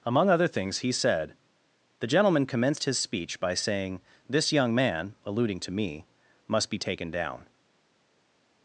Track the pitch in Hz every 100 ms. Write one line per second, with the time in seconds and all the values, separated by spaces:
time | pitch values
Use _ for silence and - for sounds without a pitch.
0 | 120 127 196 170 175 - 95 - 127 120
1 | 127 87 76 - _ _ _ _ _ _
2 | 113 160 208 156 135 120 127 151 - 123
3 | - 101 85 - 90 90 - 101 95 95
4 | _ _ - 139 - 151 123 117 127 80
5 | 87 - - 104 117 90 - 95 101 76
6 | - _ _ _ - 110 - 104 - 90
7 | 85 85 80 62 - _ _ _ _ _
8 | _ _ _ _ _ _